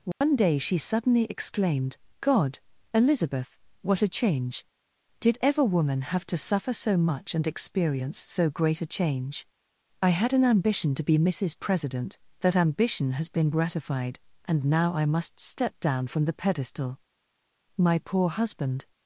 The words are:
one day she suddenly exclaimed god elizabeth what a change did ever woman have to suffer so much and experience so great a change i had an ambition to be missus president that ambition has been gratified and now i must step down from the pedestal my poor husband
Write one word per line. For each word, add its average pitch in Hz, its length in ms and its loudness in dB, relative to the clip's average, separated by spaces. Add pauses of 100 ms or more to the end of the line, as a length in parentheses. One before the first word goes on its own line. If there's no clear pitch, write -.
one 285 320 0
day 185 220 4
she 165 220 0
suddenly 233 460 2
exclaimed 143 720 -2 (240)
god 175 360 2 (340)
elizabeth 220 680 0 (240)
what 196 180 0
a 208 80 2
change 131 560 -2 (540)
did 226 240 2
ever 285 200 2
woman 156 380 2
have 180 260 -4
to 175 100 -2
suffer 202 360 0
so 208 240 0
much 165 380 0
and 156 100 0
experience 151 720 -2
so - 320 0
great 160 320 -2
a 160 60 -6
change 139 580 -4 (560)
i 185 80 4
had 196 240 2
an 262 100 4
ambition 208 520 2
to 151 80 -4
be 156 160 4
missus 175 340 2
president 127 640 -4 (220)
that 180 160 2
ambition 165 560 2
has 143 180 -4
been 156 220 0
gratified 147 680 -4 (280)
and 151 200 0
now 165 300 2
i 151 100 0
must 160 340 -2
step - 400 -4
down 131 280 -2
from 151 180 0
the 160 80 -2
pedestal 135 680 -4 (800)
my 170 220 2
poor 185 300 -2
husband 143 580 -4 (180)